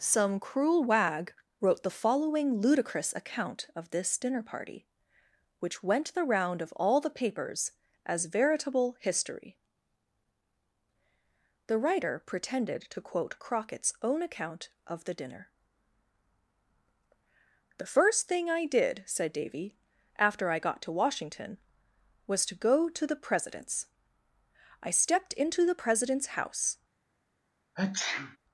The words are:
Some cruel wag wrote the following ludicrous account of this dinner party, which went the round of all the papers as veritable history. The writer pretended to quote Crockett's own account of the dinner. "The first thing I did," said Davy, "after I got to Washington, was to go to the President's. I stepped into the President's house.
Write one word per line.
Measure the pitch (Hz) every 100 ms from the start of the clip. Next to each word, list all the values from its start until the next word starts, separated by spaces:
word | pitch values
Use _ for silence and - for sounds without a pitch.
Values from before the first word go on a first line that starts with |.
Some | - 220 202 196
cruel | - 269 294 339
wag | 240 220 175 151 175 - _ _
wrote | 196 -
the | 190 -
following | 220 277 311 302 285
ludicrous | 220 233 285 - 160 -
account | - - - 175 113 -
of | 165 170
this | 175 190 -
dinner | 247 262
party, | 226 - - - _ _ _ _ _ _ _ _
which | 175 -
went | 185 240 311
the | 359
round | 302 202 180 180
of | 160
all | - 190 277
the | 294
papers | - 233 208 - - - _ _ _
as | - 170
veritable | 165 202 277 302 285 254 247 240
history. | 202 - - - - _ _ _ _ _ _ _ _ _ _ _ _ _ _ _ _ _ _ _ _ _ -
The | 220
writer | 277 381 170 127
pretended | - 180 - 254 208 - -
to | -
quote | - 175 - -
Crockett's | - 233 214 - - -
own | 226 302
account | 339 - 165 165 - _ -
of | 165
the | -
dinner. | 170 131 - 190 _ _ _ _ _ _ _ _ _ _ _ _ _ _ _ _ _ _ _ _ _ _ -
"The | 185
first | 262 392 427 -
thing | 349 339
I | 330
did," | 320 247 90 -
said | - - 165
Davy, | 151 - 143 196 _ _ _ _
"after | - 208 208 180
I | 165
got | 170 -
to | - 170
Washington, | 262 - 151 - - 190 _ _ _ _ _ _
was | - 196 -
to |
go | 180 220 285 330
to | -
the | 302 294
President's. | - 185 - - - - - _ _ _ _ _ _ _ - -
I | -
stepped | - - 359 381
into | - 302 339
the | 349
President's | 349 - 220 247 269 -
house. | - - - - - _ _ _ _ _ _ _ _ _ - 190 - - - 139 - _